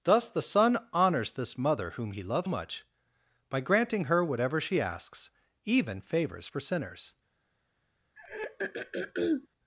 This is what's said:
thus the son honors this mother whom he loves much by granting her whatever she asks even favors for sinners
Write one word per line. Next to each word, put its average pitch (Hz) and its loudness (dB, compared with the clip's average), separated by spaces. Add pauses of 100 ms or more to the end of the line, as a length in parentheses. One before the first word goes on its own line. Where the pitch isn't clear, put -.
thus 226 4
the 160 -2
son 226 4 (160)
honors 170 2
this - -6
mother 123 0
whom 110 -6
he 98 -8
loves 147 -2
much 107 -6 (640)
by 135 -2
granting 208 2
her 170 4
whatever 131 0
she 165 0
asks - -6 (340)
even 151 0
favors 147 -2
for - -6
sinners 123 -6 (2500)